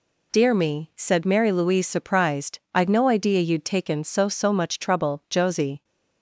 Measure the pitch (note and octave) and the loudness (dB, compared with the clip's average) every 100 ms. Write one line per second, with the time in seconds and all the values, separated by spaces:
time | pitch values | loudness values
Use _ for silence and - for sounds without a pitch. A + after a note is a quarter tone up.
0 | _ _ _ G#3 B3 A3 D#3+ D3 D#3+ - | _ _ _ 2 4 2 0 -2 -8 -10
1 | - F3+ F#3 G3+ A3+ F3+ F3 F#3 F3+ F3 | 0 0 2 2 2 2 2 0 0 -4
2 | - F#3+ E3+ C#3+ - - _ F3+ F3+ G#3+ | -2 0 0 -2 -8 -12 _ 0 2 2
3 | C4 A3 G#3 G3 E3+ E3 - F#3+ - D3+ | 2 2 2 0 0 -2 -2 -4 -2 -4
4 | D#3 - G3+ - G#3 G3+ E3 - - F#3 | -2 -2 -2 0 0 0 -2 -6 -2 -2
5 | D#3 C#3+ _ F3 F3+ E3+ C#3 C#3+ _ _ | -2 -4 _ -2 0 0 -4 -6 _ _
6 | _ _ | _ _